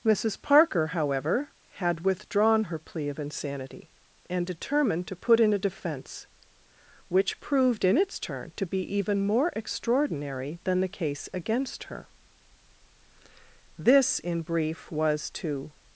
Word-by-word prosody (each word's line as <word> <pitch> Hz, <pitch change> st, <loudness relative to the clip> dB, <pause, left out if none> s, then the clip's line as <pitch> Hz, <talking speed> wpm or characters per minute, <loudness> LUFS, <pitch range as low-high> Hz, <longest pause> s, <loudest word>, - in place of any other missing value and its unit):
Missus 220 Hz, -1 st, +2 dB
Parker, 285 Hz, -, +5 dB
however, 155 Hz, -, -1 dB, 0.3 s
had 175 Hz, -2 st, -2 dB
withdrawn 210 Hz, +3 st, +3 dB
her 165 Hz, -4 st, -5 dB
plea 155 Hz, -1 st, -6 dB
of 145 Hz, +1 st, -5 dB
insanity 140 Hz, -2 st, -6 dB, 0.4 s
and 180 Hz, -1 st, -1 dB
determined 185 Hz, -, 0 dB
to 190 Hz, -, -6 dB
put 230 Hz, +6 st, +4 dB
in 215 Hz, -2 st, +5 dB
a 205 Hz, -, +1 dB
defense, 175 Hz, -7 st, -5 dB, 0.8 s
which 190 Hz, +2 st, +1 dB
proved 255 Hz, -7 st, +2 dB
in 185 Hz, +7 st, +5 dB
its 390 Hz, +3 st, +1 dB
turn -, -, -7 dB
to 195 Hz, -, -2 dB
be 190 Hz, +2 st, -2 dB
even 200 Hz, +1 st, -1 dB
more 250 Hz, +11 st, +2 dB
extraordinary 160 Hz, -, -2 dB
than 185 Hz, 0 st, +1 dB
the 190 Hz, -, +1 dB
case 150 Hz, -6 st, -5 dB
against 225 Hz, +9 st, -3 dB
her. -, -, -11 dB, 1.7 s
This, 270 Hz, +1 st, +5 dB
in 170 Hz, -1 st, -3 dB
brief, 165 Hz, -1 st, -3 dB
was 155 Hz, -1 st, 0 dB
to 145 Hz, -2 st, -5 dB
185 Hz, 135 wpm, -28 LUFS, 155-220 Hz, 1.7 s, Parker